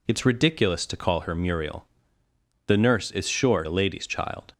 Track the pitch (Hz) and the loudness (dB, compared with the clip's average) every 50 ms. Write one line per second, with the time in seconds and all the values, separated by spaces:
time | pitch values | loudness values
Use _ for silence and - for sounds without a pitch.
0 | _ - 113 - - 127 117 113 147 160 160 - 113 95 85 - - - - - | _ -2 -2 2 2 2 2 4 2 0 2 2 0 0 0 -2 -6 -8 -8 -4
1 | - 92 87 82 - 87 82 85 90 90 87 82 78 73 - - - _ _ _ | -2 0 0 0 -2 -4 -4 -2 -2 -2 -2 -2 -4 -6 -8 -12 -16 _ _ _
2 | _ _ _ _ _ _ _ _ _ _ _ _ _ - 104 101 110 123 123 98 | _ _ _ _ _ _ _ _ _ _ _ _ _ 2 4 4 6 4 4 2
3 | - - - 101 90 - - - - 127 110 87 80 78 85 95 98 95 - - | 0 -4 -6 -6 -4 -4 -2 0 2 2 2 2 0 0 0 0 0 0 -2 -6
4 | - - - - - - - - - - _ | -10 -8 -6 -6 -6 -6 -8 -12 -14 -20 _